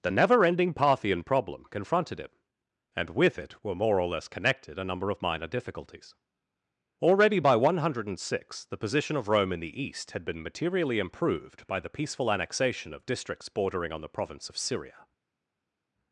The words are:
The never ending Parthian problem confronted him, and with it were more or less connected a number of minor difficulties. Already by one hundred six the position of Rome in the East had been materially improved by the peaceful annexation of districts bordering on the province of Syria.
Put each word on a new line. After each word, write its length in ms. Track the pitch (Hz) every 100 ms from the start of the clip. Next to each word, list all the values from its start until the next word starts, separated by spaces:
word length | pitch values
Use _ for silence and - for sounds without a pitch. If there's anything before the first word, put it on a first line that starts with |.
The 80 | 90
never 360 | 98 190 247
ending 280 | 170 180 180
Parthian 500 | 151 143 135 104 90
problem 400 | 82 135 92 67
confronted 560 | - 104 98 175 165 82
him, 80 | 69 _ _ _ _ _ _
and 160 | - 82
with 260 | 90 175 -
it 200 | 78 -
were 100 | 107
more 240 | 90 110 98
or 80 | 87
less 220 | 80 -
connected 500 | - 110 131 - 80
a 60 |
number 260 | 92 92 98
of 100 | 98
minor 280 | 87 80 82
difficulties. 680 | 123 - 82 69 - - _ _ _ _ _ _ _ _ _
Already 400 | 160 196 208 202
by 180 | 143 117
one 220 | 135 175
hundred 400 | 156 120 104 92
six 460 | - - - -
the 120 | - -
position 400 | 107 143 - 151
of 100 | 101
Rome 260 | 107 95
in 80 | 87
the 220 | 82 -
East 280 | 139 - -
had 120 | 98
been 200 | 82 82
materially 560 | 82 - 165 185 147 113
improved 680 | 90 - 165 82 64 - -
by 140 | 95
the 80 | 82
peaceful 420 | - - - 120
annexation 640 | 101 82 - 131 - -
of 140 | 71 -
districts 420 | 123 - - -
bordering 440 | - 95 90 82
on 100 | 80
the 120 | 80
province 360 | - 98 73 -
of 60 | -
Syria. 500 | - 113 69 - - _ _ _ _ _ _ _ _ _ _